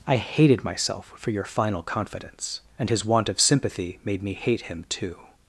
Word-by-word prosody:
I 135 -3 +4
hated 130 +5 +5
myself - - -3
for 120 - -4
your 100 -3 -2
final 100 -2 -2
confidence, - - -6 0.2
and - - -2
his 110 -3 +1
want 115 -1 +3
of 100 - 0
sympathy 95 -10 +3
made 100 -2 -3
me 100 -1 -4
hate 115 +4 -1
him 85 -1 -10
too. - - -5
105 Hz, 185 wpm, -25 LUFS, 95-115 Hz, 0.2 s, hated